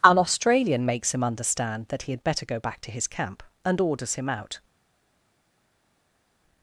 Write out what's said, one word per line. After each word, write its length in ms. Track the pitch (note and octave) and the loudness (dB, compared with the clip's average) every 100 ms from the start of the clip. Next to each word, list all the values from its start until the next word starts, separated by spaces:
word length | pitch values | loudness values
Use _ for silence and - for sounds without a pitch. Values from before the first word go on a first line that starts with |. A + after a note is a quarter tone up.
An 140 | F#3 F3+ | 8 6
Australian 640 | F3 - A#3 B3 A#3 B2 | 4 2 4 4 4 2
makes 300 | B2 A#2+ - | 2 0 -2
him 100 | C3 | 0
understand 640 | B2 A2+ A#2 - A#2 A2 A2+ | -2 -2 -4 -2 -2 -4 -6
that 140 | C#3 | -8
he 80 | - | -6
had 120 | B2+ | -4
better 220 | E3+ D3 | -2 -2
go 140 | - A#2 | -4 -4
back 220 | A#2 - | -4 -8
to 100 | - | -12
his 140 | A2+ | -8
camp, 380 | - - G#2 F#2+ - _ | -6 -4 -8 -8 -20 _
and 160 | F#3 F#3 | -2 0
orders 360 | F3+ C3+ A#2+ | 2 0 -4
him 140 | - C3+ | -4 -4
out. 300 | A2+ - - _ _ _ _ _ _ _ _ _ _ _ _ _ _ _ _ _ _ _ _ | -6 -8 -16 _ _ _ _ _ _ _ _ _ _ _ _ _ _ _ _ _ _ _ _